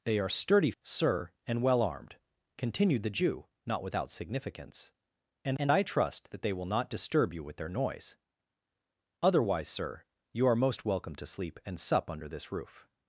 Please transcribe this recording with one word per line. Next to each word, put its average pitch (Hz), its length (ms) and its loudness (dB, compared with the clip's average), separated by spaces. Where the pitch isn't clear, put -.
They 110 140 2
are 95 120 2
sturdy 196 420 4
sir, 92 500 0
and 120 160 0
well 123 220 4
armed," 76 340 -4
continued 120 460 2
the 107 80 0
Jew, 104 340 -2
not 107 160 -2
without 90 260 -2
significance, 87 800 -8
"and 135 140 -2
and 143 140 2
I 180 100 4
trust - 480 -2
that 95 140 -10
they 101 100 0
will 90 120 -4
not 107 240 -2
disturb 110 440 0
you 80 100 -6
with 73 120 -10
their 82 140 -6
noise. - 460 -4
Otherwise, 110 440 4
sir, 80 360 -6
you 120 140 2
are 120 100 6
most 127 300 0
welcome 90 300 -2
to 82 100 -10
sleep 85 400 -6
and 92 140 -8
sup - 300 0
under 76 180 -8
this 76 240 -10
roof." - 360 -10